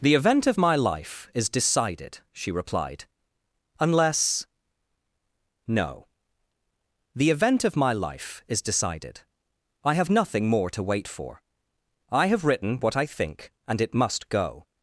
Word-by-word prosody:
"The 145 +2 +6
event 250 - +4
of 245 -7 +3
my 170 -4 +4
life 110 - -3
is 115 -4 0
decided," 125 +1 0
she - - -7
replied, - - -5 0.7
"unless 160 -1 +3 1.2
No - - -3 1.1
the 150 +4 +5
event 235 - +3
of 210 - +1
my 135 -4 +3
life 95 - -7
is - - -1
decided. 80 -2 -2 0.6
I 150 +1 +2
have 180 0 +1
nothing 185 - +2
more 110 -5 +1
to 100 - -6
wait 100 +1 -2
for. - - -12 0.7
I 185 - +3
have 220 -4 +1
written 120 -4 0
what 110 0 0
I 135 +1 +1
think, 75 - -7 0.2
and 110 0 -2
it 115 - -1
must 120 -7 0
go." - - -3
140 Hz, 140 wpm, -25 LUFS, 110-170 Hz, 1.2 s, The